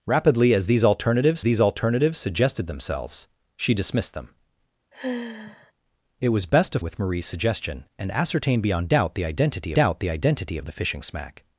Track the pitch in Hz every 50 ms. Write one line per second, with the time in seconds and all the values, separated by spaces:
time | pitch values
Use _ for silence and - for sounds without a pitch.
0 | _ - 123 151 - - 120 117 120 123 113 98 87 90 120 117 110 107 104 -
1 | - 117 117 120 131 156 165 165 - 120 117 104 113 101 - - - 113 117 123
2 | 143 160 165 - - 101 82 80 120 135 - - 90 73 73 69 - - 76 67
3 | 60 58 - - - _ _ _ _ _ _ - - - 117 98 95 - - 120
4 | - - - 78 64 - _ _ _ _ _ _ _ _ _ _ _ _ _ -
5 | - 262 247 240 240 233 220 220 214 214 - - - _ _ _ _ _ _ _
6 | _ _ _ _ 123 123 113 107 92 85 - 151 185 - - - 82 82 - -
7 | 101 92 90 87 82 - - 85 104 113 110 - - - 73 64 67 _ _ -
8 | 98 95 - 123 170 - - 151 - 143 123 113 98 104 92 85 87 82 151 139
9 | 95 82 _ - 87 80 78 - 143 151 - - - - 76 151 143 101 - _
10 | - 87 82 78 82 143 151 - - - 87 78 71 76 - - 107 - - 73
11 | - - - 80 71 69 _ - _ _ _